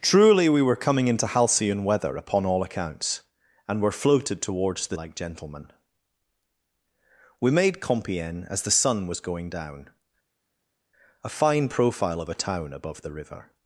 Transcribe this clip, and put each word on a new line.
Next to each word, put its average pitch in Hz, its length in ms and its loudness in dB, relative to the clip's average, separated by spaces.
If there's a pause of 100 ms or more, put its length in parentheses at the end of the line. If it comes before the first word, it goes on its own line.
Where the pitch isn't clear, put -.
Truly 190 480 6
we 147 140 4
were 127 120 4
coming 135 320 2
into 117 200 2
halcyon 107 560 2
weather 98 340 0
upon 98 260 0
all 92 200 0
accounts, - 580 -6 (460)
and 104 140 -2
were 104 100 2
floated 135 500 2
towards 92 460 -2
the 92 100 -6
like 82 220 -10
gentlemen. 78 560 -12 (1700)
We 123 100 2
made 180 300 2
Compiègne 90 680 -4
as 98 140 -6
the 107 60 -4
sun 104 380 0
was 85 140 -8
going 87 260 -8
down: 76 420 -12 (1300)
a 117 60 -8
fine 147 380 2
profile 101 520 0
of 80 80 -8
a 85 60 -6
town 80 400 -6
above 76 260 -12
the 78 120 -10
river. 73 380 -16 (140)